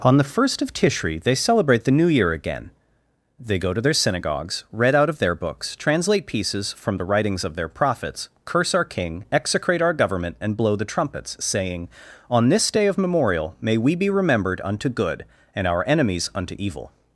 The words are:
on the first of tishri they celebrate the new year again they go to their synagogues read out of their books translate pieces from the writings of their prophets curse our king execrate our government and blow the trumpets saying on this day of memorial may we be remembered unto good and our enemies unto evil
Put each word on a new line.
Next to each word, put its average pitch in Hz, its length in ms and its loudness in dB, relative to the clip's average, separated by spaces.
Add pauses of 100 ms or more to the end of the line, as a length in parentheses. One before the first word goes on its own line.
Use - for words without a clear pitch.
on 127 140 8
the 143 60 6
first 254 400 0
of 269 100 -6
tishri 85 480 -2
they 127 140 2
celebrate 151 500 2
the 135 140 4
new 170 80 4
year 117 240 4
again 78 400 -6 (720)
they 107 140 0
go 90 160 0
to 110 80 0
their 143 120 2
synagogues 82 760 -2
read 120 220 2
out 147 160 4
of 160 80 -8
their 87 160 2
books - 420 -6
translate 170 520 0
pieces 101 460 -4
from - 240 -4
the 90 60 -4
writings 101 400 0
of 80 120 -6
their 82 120 -4
prophets 113 600 -4 (160)
curse - 300 -2
our 170 100 0
king 87 460 -6
execrate 170 500 0
our 170 120 2
government 92 460 0
and 104 160 -2
blow 107 200 2
the 104 100 -2
trumpets - 540 -6
saying 90 500 -4 (420)
on 120 180 6
this 190 220 2
day 208 160 2
of 196 100 0
memorial 120 640 0
may 113 160 0
we 123 160 2
be 185 160 0
remembered 127 540 0
unto 104 260 -4
good 90 360 -4 (280)
and 98 140 -2
our 87 200 0
enemies 117 460 0
unto 90 240 -6
evil 80 340 -8 (240)